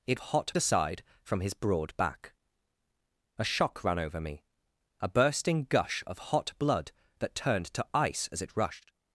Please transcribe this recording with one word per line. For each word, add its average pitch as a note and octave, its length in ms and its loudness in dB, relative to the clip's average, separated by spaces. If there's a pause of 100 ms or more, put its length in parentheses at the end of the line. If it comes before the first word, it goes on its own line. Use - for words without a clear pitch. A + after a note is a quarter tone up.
It B2+ 120 0
hot - 380 -2
aside E2+ 460 2 (200)
from F#2+ 180 0
his F#2+ 120 0
broad E2+ 440 0
back. - 360 -2 (1040)
A A2+ 80 -2
shock - 400 0
ran F2 140 2
over D#2+ 220 -4
me D2+ 220 -8 (600)
a F#2+ 60 -2
bursting D3 560 2
gush - 400 0
of F#2 140 -10
hot - 400 -2
blood B2+ 320 0 (300)
that - 140 -4
turned G2+ 300 0
to - 300 -6
ice C#3 360 0
as F#2 120 -6
it - 120 -10
rushed. - 380 -2 (220)